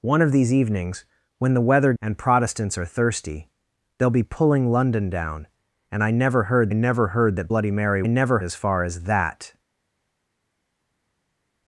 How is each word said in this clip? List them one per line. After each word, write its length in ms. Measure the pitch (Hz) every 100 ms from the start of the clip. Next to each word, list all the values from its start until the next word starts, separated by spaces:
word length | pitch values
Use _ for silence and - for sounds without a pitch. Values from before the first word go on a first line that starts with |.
One 200 | 113 151
of 80 | 160
these 200 | 139 120
evenings, 540 | 131 117 101 87 92 _ _ _ _
when 160 | 131
the 80 | 127
weather 320 | 117 139 135 120
and 160 | 110 104
Protestants 580 | 135 123 117 - 104 95
are 80 |
thirsty, 640 | 87 - 117 107 - 76 - _ _ _ _ _
they'll 140 | 127
be 100 | 120
pulling 480 | 107 - 156 143 123
London 400 | 120 131 113 98
down, 380 | 87 80 78 80 _ _ _ _
and 120 | 104
I 80 | 107
never 320 | 117 131 123
heard 260 | 101 123 107
never 340 | 107 120 123 104
heard 280 | 107 113
that 160 | 98 87
Bloody 240 | 110 104
Mary 320 | 101 104 98 101
never 320 | 123 131 117
as 120 | 90
far 300 | - 101 92
as 200 | 87 87
THAT. 500 | 87 104 82 - - _ _ _ _ _ _ _ _ _ _ _ _ _ _ _ _ _ _ _ _ _ _